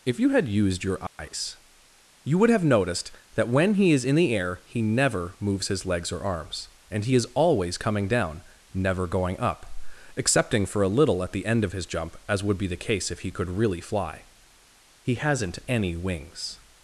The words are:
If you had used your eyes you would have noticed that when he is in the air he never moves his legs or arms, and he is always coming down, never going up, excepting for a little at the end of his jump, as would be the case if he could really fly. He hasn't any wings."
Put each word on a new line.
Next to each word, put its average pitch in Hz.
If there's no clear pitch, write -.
If 123
you 254
had 254
used 98
your 95
eyes -
you 139
would 233
have 220
noticed 98
that 107
when 160
he 190
is 131
in 139
the 151
air 90
he -
never 107
moves 98
his 95
legs 87
or 87
arms, 85
and 104
he 127
is 120
always 123
coming 101
down, 90
never 92
going 92
up, -
excepting 127
for 104
a 95
little 104
at 90
the 101
end 113
of 92
his 92
jump, 82
as 101
would 101
be 98
the 87
case -
if 85
he 95
could 90
really 92
fly. 90
He 127
hasn't 113
any 101
wings." 85